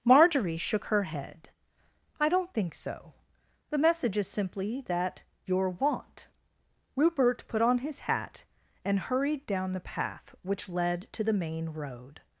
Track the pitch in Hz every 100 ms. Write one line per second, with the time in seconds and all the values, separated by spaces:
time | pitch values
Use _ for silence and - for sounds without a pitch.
0 | 233 269 339 320 190 165 - 208 - 214
1 | 175 151 139 - - _ _ _ _ _
2 | _ _ 302 359 349 - 175 - 135 -
3 | 160 - _ _ _ _ _ 294 320 330
4 | 240 202 190 - 190 202 202 254 - 175
5 | 180 - _ _ - 185 185 180 277 277
6 | - - - _ _ _ _ _ _ -
7 | 320 330 247 247 - 220 233 247 269 -
8 | - 123 - - - _ _ _ 202 196
9 | - 254 285 294 - 190 185 185 - -
10 | 117 - - - 180 196 - 175 175 175
11 | - - 214 208 165 160 160 156 143 123
12 | 127 151 _ _